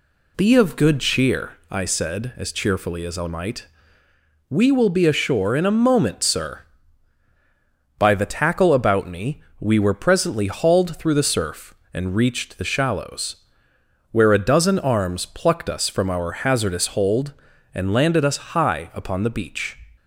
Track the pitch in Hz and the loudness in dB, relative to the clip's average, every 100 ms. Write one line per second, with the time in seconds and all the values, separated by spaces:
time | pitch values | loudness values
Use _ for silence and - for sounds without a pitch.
0 | _ _ _ - 202 254 190 - 151 143 | _ _ _ 0 4 6 4 2 2 2
1 | - - 131 87 - - _ 98 90 - | -2 0 0 0 -6 -16 _ -6 -4 -4
2 | 80 95 123 - 90 - 110 95 - 85 | -4 -4 -8 -10 -10 -4 -2 -2 -4 -6
3 | 87 87 85 82 92 - - _ _ _ | -8 -6 -8 -6 -8 -8 -16 _ _ _
4 | _ _ _ _ _ 143 254 262 220 180 | _ _ _ _ _ 2 2 4 2 4
5 | 165 147 - 120 95 135 190 220 247 254 | 2 2 0 0 0 0 0 2 2 2
6 | 104 - - 87 78 62 _ _ _ _ | 0 -2 -4 -4 -6 -12 _ _ _ _
7 | _ _ _ _ _ _ _ _ _ _ | _ _ _ _ _ _ _ _ _ _
8 | 104 98 101 - 151 175 180 135 113 98 | 2 2 -2 0 -2 2 4 4 4 0
9 | 90 87 113 156 _ - 101 110 101 98 | -2 -8 -8 -8 _ -8 0 2 2 0
10 | - 185 175 110 101 - 165 180 175 156 | 2 2 0 -4 -4 0 4 4 2 -2
11 | 160 147 143 - 80 - - _ _ - | 0 0 0 -2 -4 -10 -20 _ _ -6
12 | 92 98 123 - - - 95 - 135 92 | -2 0 0 -2 -12 -8 -6 -2 -2 -4
13 | - - - - _ _ _ _ _ _ | -8 -10 -10 -12 _ _ _ _ _ _
14 | _ 113 110 104 101 156 175 196 139 110 | _ 4 6 6 4 2 2 0 0 0
15 | 92 90 - - 165 165 - - - - | -2 -6 -10 -2 -2 -2 -6 -6 -6 -2
16 | 95 90 85 - 135 127 107 87 - - | -2 -2 -6 -4 -2 0 -2 -4 -4 0
17 | 98 113 143 - _ _ _ - 95 110 | 2 2 -2 -12 _ _ _ -6 0 2
18 | 160 165 143 - - 170 139 78 82 107 | 2 2 0 -2 -6 -2 0 -2 -8 -12
19 | - 92 113 113 85 - - - - _ | -6 -2 -2 -4 -10 -10 -12 -12 -20 _